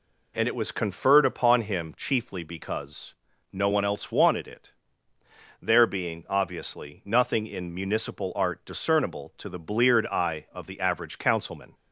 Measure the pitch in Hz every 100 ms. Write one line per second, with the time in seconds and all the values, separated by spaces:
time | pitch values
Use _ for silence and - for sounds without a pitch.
0 | _ _ _ - 117 120 107 - 107 -
1 | 127 147 135 - 120 120 107 92 82 -
2 | - 131 - 95 80 85 - 80 71 -
3 | - _ _ _ _ 95 101 101 101 104
4 | - 120 170 107 71 62 - _ _ _
5 | _ _ _ - - _ 101 117 113 95
6 | 87 82 82 98 90 87 78 85 73 73
7 | 101 117 123 117 107 95 87 87 95 110
8 | - - 95 98 92 85 - 85 - 160
9 | 107 76 71 - 101 87 80 107 127 120
10 | 104 95 87 80 - 90 87 95 92 87
11 | 82 - 131 110 - 80 64 _ _